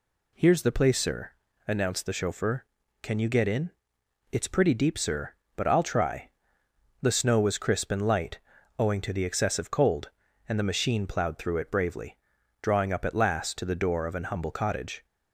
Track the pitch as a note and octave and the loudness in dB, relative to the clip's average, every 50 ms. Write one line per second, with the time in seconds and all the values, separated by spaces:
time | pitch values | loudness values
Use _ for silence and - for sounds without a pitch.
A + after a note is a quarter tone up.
0 | _ _ _ _ _ _ _ - - E3 F3+ D#3 - C#3+ - - C#3 C3 B2 - | _ _ _ _ _ _ _ 4 6 6 6 6 2 0 2 4 4 4 4 4
1 | - E2+ C2 A#1+ C2 - _ _ _ _ _ _ _ - G#2+ G2+ G2 F#2 F2+ - | 0 -2 -2 -4 -8 -14 _ _ _ _ _ _ _ -4 -2 0 0 -2 -2 -4
2 | - - F#2+ - - F2 E2 - F#2 G#2+ A#2+ C3 _ _ _ _ _ _ _ _ | -6 -6 -4 -2 -2 -4 -2 -2 -2 -2 -2 -2 _ _ _ _ _ _ _ _
3 | - - A2+ G#2+ A2+ A2+ B2 A#2+ A2 G2+ G#2 B2 E3 F3 _ _ _ _ _ _ | -6 -4 -2 0 0 2 2 2 2 2 0 -2 -2 -4 _ _ _ _ _ _
4 | _ _ _ _ _ _ - D3+ - - - - F#3+ F3 B2+ A2 C3+ D#3+ - - | _ _ _ _ _ _ -4 -2 -2 0 2 4 4 4 4 4 2 0 0 0
5 | - - D2+ D2 C#2+ - _ _ _ _ _ - G2+ - G2+ E3 E3+ - - A#2+ | -4 -2 -2 -4 -6 -10 _ _ _ _ _ -2 2 2 4 2 2 2 0 2
6 | F2 C2+ A#1 B1+ - _ _ _ _ _ _ _ _ _ _ _ _ _ _ _ | 2 2 -2 -8 -14 _ _ _ _ _ _ _ _ _ _ _ _ _ _ _
7 | - B2+ - - - B2 A#2 A2 G#2 G2+ - - - - G#2 - - _ G2+ G2 | 0 0 2 2 2 4 4 4 4 2 0 0 0 0 0 0 0 _ -4 -2
8 | G2+ A2 A2 F#2+ E2 D#2+ - - _ _ _ - _ _ _ - A2+ G#2+ G#2 G2 | 0 0 0 0 -2 -6 -10 -16 _ _ _ -20 _ _ _ 0 0 0 0 -2
9 | - - F#2+ G2 F#2 F2+ - - A2 F#2+ - - F2+ - - - C#3+ A2+ E2 D2 | -4 -4 -2 -2 -2 -2 0 -2 -2 0 0 -4 -6 -4 2 2 4 4 2 0
10 | - - _ _ _ _ _ _ _ - A2+ G#2+ G#2 G2 F2+ - - C3 A#2 G#2+ | -6 -12 _ _ _ _ _ _ _ -4 -2 -2 0 -2 -2 0 0 0 0 -2
11 | G2 F#2 - G2 E2+ E2+ D#2+ - - F2 E2+ E2 - _ - G2+ F2+ F2 - A1+ | -2 -2 -2 -2 -2 -2 -4 -4 -4 -2 -2 -2 -2 _ 0 0 0 0 -4 -6
12 | A1 - - _ _ _ _ _ _ _ _ _ - G#2+ G#2 G2+ G2 G2 F#2+ F2 | -12 -12 -14 _ _ _ _ _ _ _ _ _ -2 0 2 2 2 0 -2 -2
13 | - F2 - A2 A2+ G2+ E2 D#2 - - - - F#2 F2+ F2+ F#2+ G2 F2+ E2+ E2+ | -2 -2 0 2 2 2 0 -2 -4 -8 -6 -6 -4 -4 -2 0 0 0 0 0
14 | E2 E2 E2+ F2+ F2 - - F2+ D#2+ D#2 - - A2 G#2+ - - C2 - - - | -2 -4 -4 -6 -6 -6 -6 -4 -4 -6 -4 -2 -2 -2 -2 -4 -8 -10 -12 -16
15 | _ _ _ _ _ _ | _ _ _ _ _ _